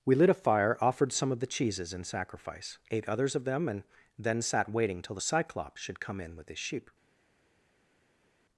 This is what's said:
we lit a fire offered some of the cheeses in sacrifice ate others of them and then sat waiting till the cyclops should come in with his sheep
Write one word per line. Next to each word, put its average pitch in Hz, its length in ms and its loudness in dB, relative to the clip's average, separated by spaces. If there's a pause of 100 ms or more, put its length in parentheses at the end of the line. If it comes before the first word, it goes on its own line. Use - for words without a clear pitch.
we 131 120 6
lit 170 160 8
a 170 40 4
fire 107 460 4
offered 127 320 2
some 135 180 0
of 120 100 -2
the 127 60 -2
cheeses 95 460 -2
in 90 120 -8
sacrifice - 760 -10 (100)
ate 110 180 -2
others 123 280 0
of 131 100 -2
them 135 240 0
and 101 140 -4 (340)
then 113 240 0
sat 110 300 0
waiting 104 300 0
till 104 140 -10
the 90 60 -8
cyclops 107 640 -4
should - 180 -10
come 98 220 -8
in 85 160 -12
with 80 100 -18
his 80 100 -10
sheep - 320 -8 (1700)